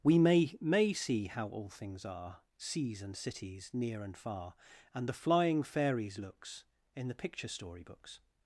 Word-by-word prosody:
We 155 +3 +9
may 170 -2 +8
may 200 +6 +5
see 120 - 0
how 110 +2 -5
all 105 -1 -9
things 95 -1 -11
are, 90 -1 -10 0.2
Seas 120 - -3
and 100 -1 -10
cities, 95 -1 -8
near 115 -4 -3
and 95 -3 -10
far, 90 -5 -8 0.4
And 125 -1 -3
the 130 - -1
flying 165 0 +4
fairies' 125 -8 0
looks, 95 -2 -11 0.3
In 125 -1 -6
the 125 - -5
picture 180 -10 -6
story 85 -5 -9
books. - - -16
115 Hz, 170 wpm, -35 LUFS, 95-150 Hz, 0.4 s, We